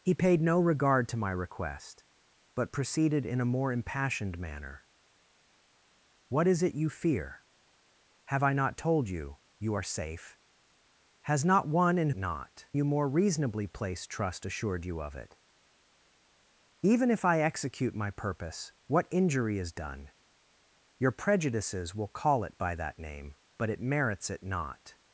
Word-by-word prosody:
He 185 -1 +3
paid 180 -2 +5
no 165 +2 +5
regard 140 -7 +4
to 120 - -4
my 105 -4 -1
request, 90 -1 -7 0.5
but - - -2
proceeded 150 +3 +1
in 120 +3 -2
a 120 0 +1
more 130 +1 +1
impassioned 120 -6 -2
manner. 75 -5 -11 1.4
"What 155 +8 +3
is 185 -2 +4
it 180 - +2
you 155 +2 0
fear? 155 -1 -2 0.8
Have 140 0 -1
I 140 0 +5
not 135 -1 +1
told 160 -8 +2
you, 75 -6 -8 0.2
you 105 0 -2
are 100 - -1
safe? 80 -2 -7 0.8
Has 150 -1 +1
not 190 -2 +5
one 175 +3 +4
in 160 -3 +2
not 95 -6 -7
you 145 0 +1
more 145 0 +2
reasonably 145 - +1
place 90 0 -6
trust 90 -1 -5
assured 95 -2 -3
you 85 -3 -6
of 75 -1 -8
it? - - -15 1.5
Even 240 +6 +6
if 200 - -1
I 170 -3 +6
execute 140 -6 -1
my 105 -1 -3
purpose, - - -7 0.2
what 170 +5 +3
injury 135 - +2
is 90 -2 -5
done? 75 -3 -11 0.9
Your 130 0 +3
prejudices 110 - 0
will 105 -2 -4
call 140 +2 +2
it 95 - -10
by 90 -2 -2
that 85 +1 -7
name, 75 -2 -13 0.2
but 115 -1 -1
it 105 - -5
merits 130 -6 0
it - - -8
not. - - -7
125 Hz, 155 wpm, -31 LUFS, 95-155 Hz, 1.5 s, Even